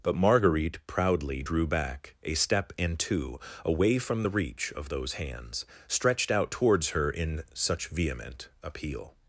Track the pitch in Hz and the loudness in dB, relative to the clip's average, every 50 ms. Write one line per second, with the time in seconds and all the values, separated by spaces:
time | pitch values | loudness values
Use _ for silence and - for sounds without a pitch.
0 | - 87 73 82 92 104 120 123 101 87 80 80 78 82 - - _ - - - | 0 0 2 4 6 6 6 8 6 6 4 4 0 -2 -4 -8 _ -4 -2 0
1 | 92 92 90 78 73 69 67 67 67 - 82 80 82 78 85 80 69 65 65 69 | 2 2 2 2 0 -4 -4 -6 -4 0 0 0 2 2 0 -2 -2 -4 -6 -10
2 | - - - _ - - 92 - - - 107 101 95 - - - 92 85 85 80 | -14 -20 -20 _ -6 -4 0 0 2 2 2 0 0 -4 -4 -2 -2 -2 -2 -2
3 | - - 104 82 69 62 62 - - - - - - - 82 76 95 107 123 127 | -2 0 0 0 0 -4 -8 -10 -12 -14 -16 -4 -2 0 2 4 4 4 4 2
4 | - - 123 113 110 101 98 104 85 67 - - - - - 73 76 69 73 67 | 0 -2 -2 0 0 0 0 0 -2 -2 -4 -8 -8 -8 -8 -10 -8 -6 -6 -4
5 | 65 64 - - 78 67 60 62 60 58 57 - - - - - - - - - | -4 -6 -6 -6 -6 -6 -8 -10 -10 -10 -10 -10 -10 -10 -18 -20 -6 -4 -4 2
6 | - 127 123 - - - 110 104 90 - - - 123 117 104 87 80 - - 80 | 2 2 2 2 0 2 2 2 2 0 0 2 6 6 6 6 4 0 0 0
7 | 73 71 - 85 82 80 80 80 - - - - - - 87 78 - - 76 87 | 0 0 0 -2 -2 -2 -4 -6 -8 -10 -6 -4 -2 -2 -2 -4 -4 -6 -2 -2
8 | 85 73 64 60 53 60 62 - - - _ _ - 76 - - - 76 69 55 | -2 -2 -2 -6 -10 -12 -12 -14 -16 -18 _ _ -14 -12 -10 -8 -6 -6 -6 -6
9 | - - - _ _ | -10 -12 -18 _ _